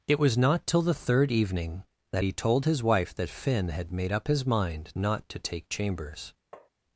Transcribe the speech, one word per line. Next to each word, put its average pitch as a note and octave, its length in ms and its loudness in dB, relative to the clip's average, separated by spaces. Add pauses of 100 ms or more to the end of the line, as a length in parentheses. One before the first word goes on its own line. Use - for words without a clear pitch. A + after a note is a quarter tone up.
It D3 120 2
was C3+ 180 4
not C#3 280 4
till E3+ 160 4
the E3+ 140 2
third C3 360 2
evening F2+ 520 0 (280)
that G2+ 120 0
he G2 120 0
told B2 320 0
his D3+ 180 0
wife G#2+ 340 2
that F2+ 120 -2
Finn G#2 400 -2
had E2+ 220 -6
made F#2 220 -2
up A2 160 -4
his C#3 180 0
mind F2+ 480 -2
not G#2 340 -2
to - 100 -10
take - 300 -8
chambers. E2 640 -6 (640)